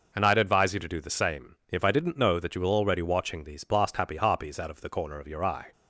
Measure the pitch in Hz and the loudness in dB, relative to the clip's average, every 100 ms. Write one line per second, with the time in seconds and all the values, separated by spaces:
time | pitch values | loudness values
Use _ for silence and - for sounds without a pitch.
0 | _ - 104 107 98 98 95 98 85 85 | _ 2 4 4 4 4 4 0 -4 -6
1 | 76 - 95 73 62 - _ 90 98 127 | -6 -2 -2 -2 -12 -20 _ 0 2 2
2 | 175 143 113 87 85 92 90 104 101 87 | 0 2 2 2 -2 -2 2 2 2 0
3 | 85 90 - 85 76 76 - 104 101 - | 0 0 -2 -10 -12 -16 0 2 2 0
4 | 90 - 107 85 76 90 80 80 - - | -4 0 0 0 -4 -8 -10 -10 -8 -6
5 | 78 73 71 76 92 73 - _ | -6 -10 -10 -4 -4 -4 -12 _